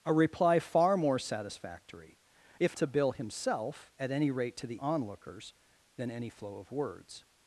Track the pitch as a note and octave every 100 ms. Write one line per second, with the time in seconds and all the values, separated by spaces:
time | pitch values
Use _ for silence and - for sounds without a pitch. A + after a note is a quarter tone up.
0 | E3 D#3 D#3+ - E3+ E3+ - E3+ F3 G3
1 | D3 B2+ - A2 G2+ - F#2 E2+ - E2+
2 | D#2+ _ _ _ _ - F3 - D3+ C#3
3 | C#3 - A2 - C4 E3 A2+ - - _
4 | C3 C3+ D3 B2+ B2 - B2 - C#3 D#3+
5 | G#2+ G2 - F#2 - _ _ _ _ -
6 | B2 A#2 A#2 - G#2 G2+ F#2+ C3 C3 F2
7 | - - _ _